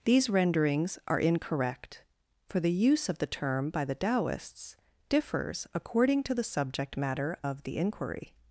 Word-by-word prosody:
These 255 +2 +6
renderings 170 -4 +3
are - - +2
incorrect, 155 -6 -1 0.5
for 185 - 0
the 170 -1 +2
use 260 +12 +4
of 180 -4 -3
the 150 - -1
term 135 0 -2
by 155 -3 -2
the 135 -1 -3
Taoists 225 - -2 0.3
differs 295 +1 0
according 270 +4 +2
to 260 - -1
the 240 -1 -1
subject 140 -5 -3
matter 140 +4 -2
of 140 0 -5
the - - -7
inquiry. 195 +7 -4
170 Hz, 155 wpm, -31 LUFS, 140-230 Hz, 0.5 s, These